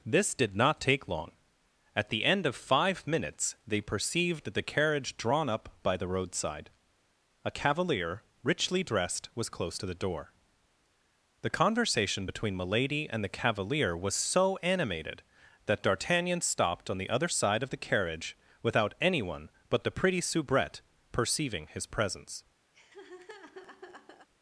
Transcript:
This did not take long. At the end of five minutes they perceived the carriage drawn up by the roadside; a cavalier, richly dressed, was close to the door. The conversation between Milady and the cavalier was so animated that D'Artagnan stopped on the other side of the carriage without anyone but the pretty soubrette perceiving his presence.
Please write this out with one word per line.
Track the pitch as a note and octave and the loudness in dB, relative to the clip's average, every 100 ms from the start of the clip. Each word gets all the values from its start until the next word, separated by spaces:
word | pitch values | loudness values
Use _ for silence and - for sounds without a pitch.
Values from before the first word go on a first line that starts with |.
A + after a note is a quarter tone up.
This | A2 D3+ G#3 | 2 2 2
did | - A2+ | 0 0
not | F#2+ C3+ D#3 | 4 4 4
take | - C3+ - | 2 2 0
long. | E2 E2 _ _ _ _ _ _ | -4 -4 _ _ _ _ _ _
At | A2 - | -2 0
the | A2 | 0
end | A2+ G3 | 2 2
of | D3+ | 0
five | - - C3+ F#3 F3 | -4 2 4 4 0
minutes | - E3 D2 - - - - | -2 -2 -2 -4 -4 -4 -2
they | G#2 | -2
perceived | - G#2 - E3+ F3 D#3+ C3 | 0 -2 0 0 0 -2 -2
the | - | -4
carriage | - - D#3 D3 B2+ | 0 2 2 0 -4
drawn | - A2+ D3 C#3+ | -4 2 2 2
up | A2 - - | -2 -4 -2
by | G2 | 0
the | F#2 F#2 | 0 0
roadside; | F#2 F#2 - D#2+ D2+ - _ _ _ _ _ _ _ | -2 -2 -4 -4 -6 -14 _ _ _ _ _ _ _
a | G#2+ | -6
cavalier, | - C#3+ D3 F3+ A#2 E2+ F#2+ _ _ | 0 2 2 2 0 -2 -6 _ _
richly | A#2+ E3+ - F#3 | 0 0 0 0
dressed, | F#3 G2+ F2+ - - | 2 0 0 -4 -8
was | - A2 | -8 -8
close | - F2 | -4 -6
to | - F#2+ | -4 -8
the | F2 | -4
door. | G2 D#2+ D2 _ _ _ _ _ _ _ _ _ _ _ | -4 -4 -8 _ _ _ _ _ _ _ _ _ _ _
The | A#2 | -6
conversation | - F3 A3+ A3+ - G2+ - | 2 2 4 0 2 0 -2
between | F#2 - A2 F#2 | -6 -4 -4 -2
Milady | F2+ G#2+ C#3 D3 D3+ | 0 0 0 -2 -4
and | A2 | -4
the | G2 - | -4 0
cavalier | B2 G#2 G2 D3+ G#2+ E2+ | 0 0 -2 0 0 0
was | G2 | -2
so | - - F3+ F#3+ F#3+ | -2 0 2 2 0
animated | F3 F#3 B2+ E2 D#2 - _ _ - _ - | -2 0 0 -4 -6 -12 _ _ -20 _ -2
that | G#2 | 2
D'Artagnan | G#2+ F#2+ - F3 F3 F3 | 2 2 2 2 2 -2
stopped | - - F2+ F2 - | -2 2 2 0 -4
on | F#2+ | -4
the | F#2+ | -2
other | A#2 E3+ | 0 0
side | - G#2+ A2 | 0 2 2
of | C3+ | -2
the | C#3+ | -8
carriage | - A#2 F2 D#2+ - - _ _ | 0 0 0 -4 -8 -12 _ _
without | A#2 A#2 G#2 - | 2 2 2 2
anyone | E3+ F3 F#2 C#2+ D2+ _ _ | 0 2 -2 -6 -12 _ _
but | B2 | 0
the | - | 0
pretty | - F#3 F#3 | 2 2 2
soubrette | - E3 C3+ C3 D#2 - _ _ _ | 0 -2 2 2 2 -6 _ _ _
perceiving | - A#2 - D3 G2 D2+ | -2 0 0 -2 -6 -8
his | - - | -10 -6
presence. | - G2+ D#2+ C#2+ - _ _ _ _ _ F#4+ F4+ F4+ F4+ G#4 E4 F#4+ F#4 - F#4 D#4 - - - _ | -2 -2 -2 -12 -16 _ _ _ _ _ -20 -18 -18 -18 -18 -18 -20 -20 -20 -20 -20 -20 -20 -20 _